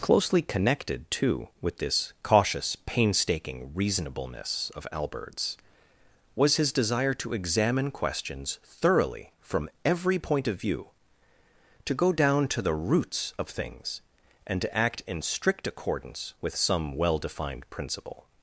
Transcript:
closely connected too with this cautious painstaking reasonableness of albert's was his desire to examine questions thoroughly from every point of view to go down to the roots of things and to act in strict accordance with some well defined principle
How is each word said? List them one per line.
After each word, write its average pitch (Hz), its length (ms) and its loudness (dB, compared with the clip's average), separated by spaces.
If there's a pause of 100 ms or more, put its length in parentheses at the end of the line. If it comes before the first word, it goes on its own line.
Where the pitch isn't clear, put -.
closely - 400 4
connected 98 720 0
too 78 380 0 (120)
with 87 160 -2
this - 340 -2 (120)
cautious - 520 4 (120)
painstaking 80 880 0
reasonableness 67 1000 -4
of - 160 -10
albert's - 680 -6 (760)
was 147 200 4
his 151 180 2
desire 123 440 0
to 117 180 -6
examine 110 580 0
questions - 720 -4
thoroughly 82 760 0
from 78 280 -2 (140)
every 180 340 2
point 143 300 0
of 107 80 0
view 92 320 -2 (960)
to - 100 -2
go 175 200 4
down 143 340 4
to - 140 -2
the 90 120 2
roots 104 640 0
of - 120 -4
things - 500 -8 (480)
and 95 140 0
to - 160 -2
act 113 280 0
in 87 160 -4
strict - 460 -2
accordance - 720 -6
with - 160 -4
some 78 400 0
well 82 220 2
defined 71 520 -6
principle - 600 -10 (140)